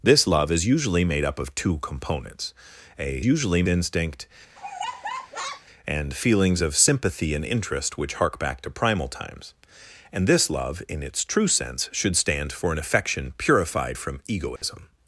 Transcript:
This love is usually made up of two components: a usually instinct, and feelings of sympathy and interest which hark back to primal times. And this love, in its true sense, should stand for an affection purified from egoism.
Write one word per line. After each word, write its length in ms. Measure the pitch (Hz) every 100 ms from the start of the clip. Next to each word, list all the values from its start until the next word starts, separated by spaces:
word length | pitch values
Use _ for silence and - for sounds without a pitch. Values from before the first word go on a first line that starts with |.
This 220 | - 147
love 260 | - 78 76
is 140 | 85
usually 400 | 95 160 135 87
made 180 | 87 73
up 140 | 71 71
of 160 | 65
two 240 | - 98 78
components: 720 | - 69 - 69 60 - - - - - - -
a 260 | 69 67
usually 400 | 113 156 117 87 87
instinct, 600 | 87 85 87 82 73 - - - - - 762 906 1017 - 1017 1047 - - 1077 - - -
and 280 | 76 73
feelings 460 | 67 123 104 95 87
of 160 | 80 -
sympathy 580 | - 139 95 - 80
and 100 | 76
interest 540 | - 120 92 71 - -
which 160 | 71
hark 240 | - 78 -
back 220 | 73 65
to 80 | -
primal 380 | - 117 101 65
times. 440 | - 50 50 - _ _ - - - -
And 140 | 95 95
this 220 | 170 -
love, 340 | 69 64 85 -
in 140 | 78
its 220 | 71 -
true 240 | - - 214
sense, 400 | - 60 62 -
should 240 | - 101 87
stand 360 | - 71 73
for 200 | - 90
an 60 | 78
affection 560 | 73 110 - - 65 -
purified 600 | - 123 80 - 64 64
from 240 | - 67 -
egoism. 600 | 101 69 62 - 87 90 _